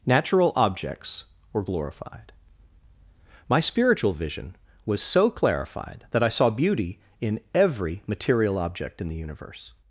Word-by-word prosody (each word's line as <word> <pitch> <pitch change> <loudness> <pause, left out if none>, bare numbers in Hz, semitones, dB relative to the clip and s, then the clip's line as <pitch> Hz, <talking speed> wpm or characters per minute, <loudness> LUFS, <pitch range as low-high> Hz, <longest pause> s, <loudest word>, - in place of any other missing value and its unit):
Natural 160 +7 +4
objects 95 -3 -1 0.3
were 105 - -1
glorified. 85 -7 -8 1.2
My - - +4
spiritual 235 - +3
vision 80 -2 -8 0.3
was - - +1
so - - +4
clarified - - -3
that 115 0 +2
I 115 - +4
saw 115 - +4
beauty 115 - -1 0.2
in 110 -1 -3
every 105 - +2
material 105 -2 +1
object 85 -1 -6
in - - -5
the 80 - -7
universe. 75 -6 -13
105 Hz, 125 wpm, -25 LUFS, 85-140 Hz, 1.2 s, Natural